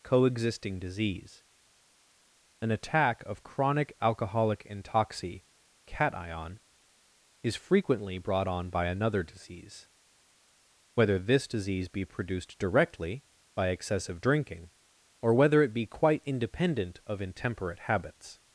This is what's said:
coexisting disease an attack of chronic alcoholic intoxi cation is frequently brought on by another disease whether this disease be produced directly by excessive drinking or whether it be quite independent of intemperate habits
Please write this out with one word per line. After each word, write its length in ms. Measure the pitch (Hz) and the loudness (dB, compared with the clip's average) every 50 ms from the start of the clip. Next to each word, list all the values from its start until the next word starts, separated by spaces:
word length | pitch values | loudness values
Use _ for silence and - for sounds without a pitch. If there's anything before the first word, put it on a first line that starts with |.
| - | 0
coexisting 760 | - 131 127 131 131 127 117 113 117 110 - - 101 95 92 | 4 4 6 6 4 2 0 -2 -2 -4 -4 -8 -8 -8 -6
disease 640 | 95 90 92 101 110 104 90 - - - - - _ _ _ _ _ _ _ _ _ _ _ _ _ _ _ _ _ _ _ _ _ _ _ _ | -8 -8 -2 0 0 0 0 -4 -10 -16 -20 -20 _ _ _ _ _ _ _ _ _ _ _ _ _ _ _ _ _ _ _ _ _ _ _ _
an 100 | 117 113 | -2 -2
attack 520 | 110 - - - - 156 147 123 113 - - | -2 -2 -4 -2 0 2 2 2 0 -2 -8
of 180 | - 104 - _ | -12 -12 -12 _
chronic 520 | - - - 135 135 143 151 147 - - _ | -12 -4 0 0 2 2 0 -2 -4 -6 _
alcoholic 640 | 113 113 113 - 117 101 104 117 113 110 104 - - | 0 0 0 0 -4 -2 0 0 2 2 0 -4 -6
intoxi 800 | - 104 101 - - - 110 107 - - - - 90 90 95 _ _ _ _ _ _ _ _ _ | -12 -12 -12 -10 0 2 2 2 2 -4 -10 -10 -10 -10 -12 _ _ _ _ _ _ _ _ _
cation 760 | - - - 151 151 - - 85 85 82 82 80 82 92 - _ _ _ _ _ _ _ _ _ _ _ _ _ _ _ _ - | -14 -2 0 0 0 0 -4 -10 -10 -10 -10 -10 -10 -12 -16 _ _ _ _ _ _ _ _ _ _ _ _ _ _ _ _ -6
is 120 | 120 104 | -6 -6
frequently 640 | - - - 180 202 190 - 131 104 101 98 92 92 | -6 0 2 2 2 4 2 0 0 0 -6 -8 -6
brought 300 | - - 95 95 95 95 | -4 0 0 0 0 0
on 220 | 90 87 87 90 | -2 -2 -4 -2
by 160 | 87 87 87 | 0 0 0
another 360 | 87 92 98 110 113 104 98 | 0 0 0 0 0 0 0
disease 680 | 85 - - - - - 87 87 - 104 - - - _ _ _ _ _ _ _ _ _ _ _ _ _ _ _ _ _ _ _ _ _ _ | -2 -2 -10 -20 -18 -18 -16 -18 -16 -18 -20 -20 -20 _ _ _ _ _ _ _ _ _ _ _ _ _ _ _ _ _ _ _ _ _ _
whether 240 | 120 113 104 98 92 | 4 4 4 4 0
this 280 | 90 104 131 139 - | 2 2 2 2 2
disease 420 | - - 110 95 101 95 92 92 90 | -2 -6 -4 -2 -2 -2 -2 -4 -4
be 160 | - 101 95 | -4 -6 -6
produced 540 | - - - 101 90 95 90 - - - _ | -6 -6 -8 -6 -4 -4 -6 -6 -8 -6 _
directly 680 | 104 92 95 131 170 - - - 85 82 104 139 _ _ _ _ _ _ _ | -2 2 4 4 2 2 -2 -8 -8 -6 -6 -10 _ _ _ _ _ _ _
by 140 | - 95 92 | -2 0 0
excessive 520 | 92 - - - 107 92 - - 90 85 | 0 -4 -4 -4 -4 -4 -2 -6 -10 -2
drinking 500 | - 123 143 151 139 - 95 87 85 - _ _ _ _ _ _ _ _ _ _ | 0 0 0 0 -2 -4 -12 -16 -16 -20 _ _ _ _ _ _ _ _ _ _
or 140 | - 117 117 | 2 4 6
whether 280 | 120 143 151 147 151 | 8 6 8 8 6
it 100 | 151 123 | 6 4
be 140 | 107 120 113 | 2 -2 -4
quite 360 | - - - - 156 156 - _ | -4 -2 2 2 4 4 2 _
independent 760 | 143 135 123 113 110 - - 175 180 151 120 92 90 87 - _ | -4 -2 -2 -2 -4 0 0 0 0 2 0 -2 -4 -6 -14 _
of 160 | - 107 95 | -8 -6 -6
intemperate 600 | 101 92 - - - 123 113 - 95 87 85 - | -6 -8 -8 -6 -6 -6 -4 -4 -6 -6 -6 -8
habits 600 | - - 113 98 82 78 - _ - - - _ _ _ | -2 0 0 0 0 -6 -16 _ -20 -20 -20 _ _ _